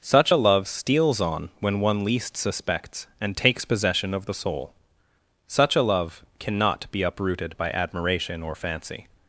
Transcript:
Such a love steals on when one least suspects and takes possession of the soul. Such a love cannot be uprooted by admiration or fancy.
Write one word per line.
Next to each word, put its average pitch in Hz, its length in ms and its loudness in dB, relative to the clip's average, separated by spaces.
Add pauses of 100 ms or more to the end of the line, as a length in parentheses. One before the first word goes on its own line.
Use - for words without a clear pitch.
Such 151 300 6
a 175 60 6
love 98 320 4
steals 147 500 0
on 80 400 -2
when 101 220 0
one 104 240 2
least 117 320 -2
suspects - 680 -4 (120)
and 101 160 -4
takes - 300 2
possession 101 480 0
of 95 140 -4
the 98 80 -6
soul. 76 400 -6 (760)
Such - 300 2
a 143 60 4
love 90 420 -2 (120)
cannot 104 540 -2
be 98 120 -2
uprooted 87 540 -2
by 85 140 -4
admiration 87 720 -2
or 78 140 -8
fancy. - 500 -8 (220)